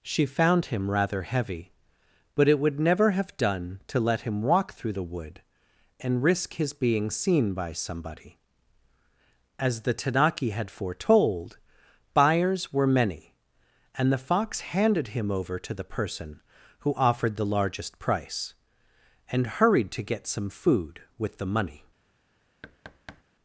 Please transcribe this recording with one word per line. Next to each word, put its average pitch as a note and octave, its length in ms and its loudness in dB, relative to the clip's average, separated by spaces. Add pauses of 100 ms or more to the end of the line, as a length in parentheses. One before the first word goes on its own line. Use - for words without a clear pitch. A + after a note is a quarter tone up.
She - 240 0
found E3 420 2
him G2 240 -2
rather G2+ 320 0
heavy, G2 480 -4 (640)
but C#3+ 140 6
it D3 100 4
would C#3+ 200 0
never F3+ 320 4
have F#3+ 260 -4
done F#2+ 500 -2
to - 120 0
let A2+ 220 0
him G#2+ 200 -4
walk E3 320 2
through G#2+ 200 -6
the F#2+ 100 -4
wood E2+ 380 -10 (580)
and B2+ 240 0
risk F3 320 0
his D3 180 -2
being G#2+ 380 0
seen C3 420 2
by F2 200 -6
somebody. E2 680 -10 (1200)
As B2+ 220 0
the A#2+ 120 0
tanaki C3+ 560 0
had G#2 220 -6
foretold, G2+ 880 2 (560)
buyers E3+ 580 2
were C#3 140 2
many, A#2 480 0 (580)
and C3 180 2
the C3 60 2
fox G3+ 440 -2
handed F#3 480 0
him G#2 200 -2
over F#2 300 -2
to - 140 -10
the F#2+ 100 -8
person E2+ 580 -6 (380)
who C#3+ 160 -2
offered A#2+ 400 2
the G#2+ 100 -2
largest G2+ 540 -2
price, - 560 -6 (760)
and B2 140 0
hurried D3 460 2
to - 100 -8
get G#2+ 240 -8
some G2+ 240 -4
food F#2+ 520 0 (180)
with G#2+ 180 -6
the - 80 -6
money. F#2+ 400 -4 (1600)